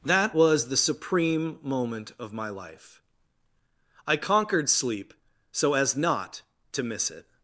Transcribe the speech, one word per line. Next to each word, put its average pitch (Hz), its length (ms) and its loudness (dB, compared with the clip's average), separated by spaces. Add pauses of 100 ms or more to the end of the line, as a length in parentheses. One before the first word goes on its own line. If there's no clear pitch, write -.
That 185 320 2
was 156 340 6
the 135 80 -2
supreme 160 840 0
moment 120 560 -4
of 110 140 -10
my 110 180 -6
life. 90 520 -16 (1040)
I 151 80 2
conquered 196 540 0
sleep 110 440 -2 (380)
so 147 220 2
as 131 220 2
not 135 460 -2 (300)
to 135 100 -4
miss 113 280 -4
it. 80 160 -14 (180)